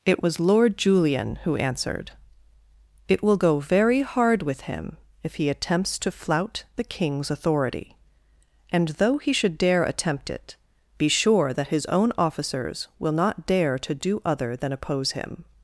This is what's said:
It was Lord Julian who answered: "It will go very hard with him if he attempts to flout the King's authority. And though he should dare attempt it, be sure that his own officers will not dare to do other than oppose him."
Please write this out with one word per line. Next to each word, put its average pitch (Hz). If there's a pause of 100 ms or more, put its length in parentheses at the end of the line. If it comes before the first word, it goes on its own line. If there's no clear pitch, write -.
It -
was 170
Lord 208
Julian 151
who 151
answered: - (960)
"It 190
will 208
go 165
very 214
hard 233
with 143
him - (260)
if -
he 147
attempts 175
to -
flout - (120)
the 240
King's 143
authority. 147 (720)
And 170
though 220
he 285
should 175
dare 180
attempt -
it, - (400)
be 151
sure 180
that 139
his 156
own 208
officers 151 (100)
will 156
not 170
dare 160
to -
do 190
other 131
than 135
oppose 135
him." - (200)